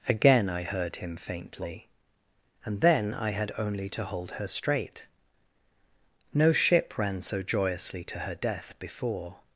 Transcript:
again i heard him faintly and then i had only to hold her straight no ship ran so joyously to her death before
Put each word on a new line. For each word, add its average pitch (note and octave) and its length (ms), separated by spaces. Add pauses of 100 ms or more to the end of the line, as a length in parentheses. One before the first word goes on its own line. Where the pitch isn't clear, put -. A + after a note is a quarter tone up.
again A2+ 420
i F2+ 140
heard F2+ 320
him E2+ 200
faintly F2 720 (760)
and G#2 160
then A#2+ 320
i G#2+ 180
had G#2 260
only G2+ 340
to G#2+ 140
hold F2+ 260
her G#2 160
straight - 580 (1300)
no D#3 180
ship - 460
ran G2 240
so G2 220
joyously F#2 640
to - 140
her F2 160
death G#2 440
before F#2 640 (140)